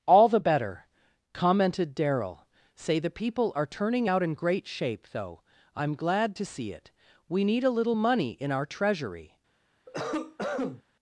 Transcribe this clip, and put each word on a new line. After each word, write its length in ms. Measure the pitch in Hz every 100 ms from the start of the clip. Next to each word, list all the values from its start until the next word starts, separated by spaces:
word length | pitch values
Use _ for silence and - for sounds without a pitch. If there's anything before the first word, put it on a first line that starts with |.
| -
"All 220 | 190 226
the 100 | 214
better," 480 | 165 147 107 92 _ _ _ _ _
commented 600 | - 180 196 190 180 165
Darrell. 540 | 135 147 135 95 85 _ _ _
"Say 240 | - - 160
the 140 | 160
people 420 | - 226 240 220
are 120 | 143 151
turning 420 | - 208 247 226
out 160 | 185
in 100 | 170
great 320 | 147 170 185
shape, 440 | - - 143 107 -
though. 300 | 117 95 85 _ _ _
I'm 200 | - 147
glad 420 | 147 165 196 226
to 100 | 196
see 260 | 202 - 110
it. 200 | 82 - _ _ _ _
We 160 | 180
need 200 | 202 233
a 80 | 262
little 240 | 233 233
money 380 | 226 226 247 127
in 200 | 101 143
our 140 | 135
treasury." 720 | 147 - 202 185 117 85 78 _ _ _ _ _ - - - 311 - - - 269 226 127 _ _